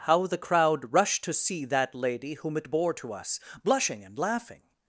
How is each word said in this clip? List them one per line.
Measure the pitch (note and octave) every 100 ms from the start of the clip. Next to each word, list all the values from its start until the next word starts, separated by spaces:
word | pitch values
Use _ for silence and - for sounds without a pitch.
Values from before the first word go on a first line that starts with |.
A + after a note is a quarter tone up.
How | - E3+
the | F#3 F3
crowd | - E3+ D#3+ D3+ B2
rushed | D3+ G3+ -
to | -
see | D3+ - F3+
that | C3 C3+ C3
lady | B2+ B2+ A#2+ C3+
whom | D3 D#3+ D#3
it | D3+
bore | D#3 E3+
to | D#3+ B2
us, | G2 - - - -
blushing | F#3+ C4+ - A2
and | F#2+ G#2+
laughing! | F#3 A#3 - D#2 _ _